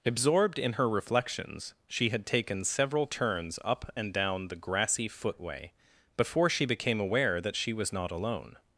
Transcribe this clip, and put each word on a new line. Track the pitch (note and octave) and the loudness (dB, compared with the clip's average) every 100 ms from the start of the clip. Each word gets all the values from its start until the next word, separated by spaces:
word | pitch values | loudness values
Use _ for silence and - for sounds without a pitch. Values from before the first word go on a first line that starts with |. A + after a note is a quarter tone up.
Absorbed | - A#2+ C3+ F3 G#3 D3+ | 0 2 6 6 4 2
in | - | -2
her | A#2 B2 | 2 2
reflections, | G#2 - A#2+ - - - - - - _ | 2 4 2 2 -8 -8 -10 -12 -16 _
she | - A#2+ | 0 0
had | A2 | 0
taken | G2 A#2+ G#2+ G2 | 2 0 2 -2
several | F#2 - C3+ D3+ | -2 0 2 2
turns | C#3+ - A#2+ F2+ E2+ - | 0 0 0 0 -4 -6
up | G#2+ B2+ - | -2 -2 -2
and | - G#2+ | -6 -4
down | G2 G2 F#2+ F#2 | 0 0 -2 -6
the | |
grassy | F2 F2 F#2+ G#2+ - A2+ | -8 -2 0 2 0 -2
footway | - G#2+ - E2+ C#2 - _ _ _ _ | -4 -4 -4 -8 -8 -12 _ _ _ _
before | - A#2+ D#3+ E3+ | -2 0 2 2
she | - | 2
became | C3 A2+ B2+ G#2+ | 0 0 0 0
aware | G2 A#2 C3 F2 | 0 2 2 0
that | G#2 - | -2 -4
she | - | -4
was | A2 G2 | -2 -2
not | F#2+ F2+ | -2 -4
alone. | E2+ A2 G2+ - - _ | -4 -4 -6 -8 -20 _